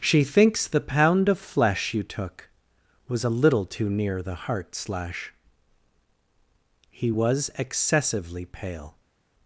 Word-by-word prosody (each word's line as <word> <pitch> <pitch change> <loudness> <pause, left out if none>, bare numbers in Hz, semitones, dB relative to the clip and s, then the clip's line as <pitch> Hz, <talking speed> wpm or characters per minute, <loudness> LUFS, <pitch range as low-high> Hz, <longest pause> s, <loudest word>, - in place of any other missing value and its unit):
She 155 -3 +5
thinks 210 +10 +4
the 150 - +1
pound 160 +8 +4
of 195 - +3
flesh 110 - 0
you 110 - -1
took 95 -2 -10 0.6
was 120 -1 -3
a 120 - +1
little 120 -3 +3
too 110 +4 -5
near 100 -2 -2
the 95 0 -8
heart/ 85 - -6
slash 90 0 -7 1.6
He 120 - -3
was 115 +5 0
excessively 105 - 0
pale. 85 -6 -12
115 Hz, 125 wpm, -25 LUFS, 95-145 Hz, 1.6 s, She